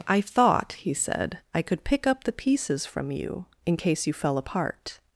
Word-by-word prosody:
"I 200 Hz, -, +5 dB
thought," 240 Hz, +4 st, +4 dB
he -, -, -4 dB
said, -, -, -1 dB
"I -, -, +2 dB
could -, -, -3 dB
pick 280 Hz, -1 st, +1 dB
up 265 Hz, 0 st, +2 dB
the 235 Hz, -, 0 dB
pieces 260 Hz, -, 0 dB
from 140 Hz, -, -6 dB
you, 160 Hz, +6 st, -6 dB, 0.2 s
in 170 Hz, 0 st, +2 dB
case 165 Hz, -3 st, 0 dB
you 150 Hz, -, +2 dB
fell 145 Hz, -3 st, -1 dB
apart." 135 Hz, -, -4 dB
185 Hz, 200 wpm, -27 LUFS, -, 0.2 s, I